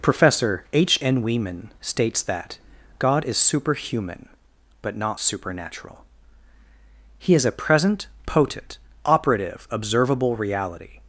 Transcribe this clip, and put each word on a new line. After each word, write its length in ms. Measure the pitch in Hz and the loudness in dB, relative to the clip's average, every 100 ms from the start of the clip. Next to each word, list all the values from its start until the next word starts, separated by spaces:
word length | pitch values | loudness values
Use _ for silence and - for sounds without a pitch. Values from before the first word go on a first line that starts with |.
Professor 640 | - - 156 - 113 92 - | 2 6 4 4 -2 -2 -2
H. 240 | 147 175 - | 0 2 0
N. 200 | 131 131 | 0 0
Wieman 480 | 113 117 98 87 110 - | 0 -2 -4 -8 -14 -14
states 440 | - - 113 - | -6 -2 -2 -2
that, 340 | - 90 - - - - - - | -6 -6 -8 -18 -20 -20 -20 -2
"God 280 | 131 147 147 | 0 0 -2
is 100 | 107 | -2
superhuman, 920 | - 151 - 143 - 117 95 87 - - _ _ _ _ | 0 0 -2 -4 -4 -6 -6 -12 -18 -20 _ _ _ _
but 140 | 107 104 | -8 -4
not 260 | 107 104 | -6 -2
supernatural. 880 | - 101 - 90 82 - - - - - - - - - - - - - - - | -4 -4 -8 -10 -10 -14 -16 -20 -20 -20 -20 -20 -20 -20 -20 -20 -20 -20 -20 -8
He 160 | - | 4
is 120 | 165 | 4
a 60 | 123 | 4
present, 560 | - - 156 190 208 - - | -2 2 4 4 0 -6 -14
potent, 520 | - 160 143 - - - - - | 0 2 2 0 -14 -20 -20 -6
operative, 640 | - 156 147 110 90 - - | 2 4 4 0 -2 -8 -6
observable 640 | 110 107 117 127 131 127 | -6 0 2 2 2 0
reality.... 640 | 113 104 98 95 87 - - | 0 -2 -2 -4 -8 -16 -20